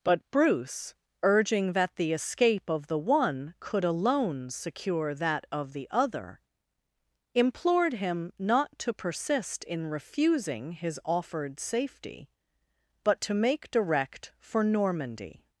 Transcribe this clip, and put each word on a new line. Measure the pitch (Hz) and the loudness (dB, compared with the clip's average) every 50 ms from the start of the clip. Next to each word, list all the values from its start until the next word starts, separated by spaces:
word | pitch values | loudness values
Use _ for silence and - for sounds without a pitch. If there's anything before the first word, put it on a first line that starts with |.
| _ | _
But | - 175 170 _ _ | 4 2 2 _ _
Bruce, | - 277 311 320 196 127 123 139 - - - - - _ _ _ _ _ - | 2 4 4 4 4 2 -2 -8 -10 -12 -12 -14 -16 _ _ _ _ _ 4
urging | 196 202 214 214 - 226 202 190 185 170 | 4 6 6 4 4 0 0 0 0 0
that | 190 180 180 _ | 0 0 0 _
the | - 175 160 160 | -4 -2 0 0
escape | 156 - - - - 247 233 220 190 _ - | -2 -4 -8 2 4 4 4 4 2 _ -2
of | 160 156 147 | -2 -2 -2
the | - 165 | -2 -4
one | 151 151 208 277 311 262 180 139 131 139 156 - _ | -2 2 2 2 4 2 0 -2 -4 -6 -10 -12 _
could | - - - 202 180 | -10 -4 -2 0 2
alone | 175 165 165 185 233 277 285 254 185 147 131 127 127 | 2 0 2 2 2 2 2 0 -2 -2 -4 -8 -8
secure | - - - 165 - - - 190 175 160 156 147 147 | -10 -10 -10 -10 -10 -6 -4 -2 -2 0 -2 -2 -4
that | 139 165 160 156 143 - _ | -2 0 0 0 -2 -4 _
of | - 151 143 135 135 | -6 -6 -6 -6 -8
the | 143 127 - | -10 -10 -2
other, | - 226 277 254 196 131 95 90 101 - _ _ _ _ _ _ _ _ _ _ _ _ _ _ _ _ _ _ _ | 0 0 0 0 -2 -8 -10 -10 -16 -18 _ _ _ _ _ _ _ _ _ _ _ _ _ _ _ _ _ _ _
implored | 240 240 254 - - - 349 349 349 349 330 262 | 2 2 2 0 0 0 2 4 4 2 2 0
him | 196 196 180 175 175 165 175 _ | -2 -2 -2 -2 -2 -4 -8 _
not | - 190 202 226 262 294 - _ - | -6 0 2 2 2 2 0 _ -6
to | - 247 220 | -6 -6 -6
persist | - - 180 160 - - - 294 247 190 - - - - | -4 -6 -6 -6 -4 -2 -2 -2 -2 -2 -6 -10 -10 -8
in | - 170 165 160 | -6 -6 -4 -4
refusing | 156 151 147 - - - - 302 330 330 285 196 160 131 107 123 156 175 | -4 -6 -6 -8 -8 -2 0 2 2 2 2 0 -4 -6 -6 -8 -10 -10
his | - 175 170 151 - - | -6 -6 -6 -6 -4 -4
offered | 156 170 175 170 - - 160 147 139 139 - | -2 -2 -2 -2 -4 -6 -6 -6 -6 -8 -10
safety, | - - - 233 277 262 - _ - - - - 147 _ _ _ _ _ _ _ _ _ _ _ _ _ _ _ _ | -8 -2 -2 -2 -2 -2 -8 _ -14 -14 -14 -14 -18 _ _ _ _ _ _ _ _ _ _ _ _ _ _ _ _
but | 214 202 _ | 2 2 _
to | - - 208 | 0 -2 0
make | 202 214 247 294 302 - - | 2 2 2 0 0 -4 -2
direct | - 233 208 165 160 139 135 - - - - - _ _ | 0 0 2 4 2 0 0 -2 -8 -20 -20 -20 _ _
for | _ - - 226 214 | _ -2 0 2 2
Normandy. | 214 214 214 202 190 180 160 139 123 113 - 98 80 - - _ _ _ _ | 4 2 2 2 2 0 -2 -4 -6 -8 -10 -12 -12 -12 -18 _ _ _ _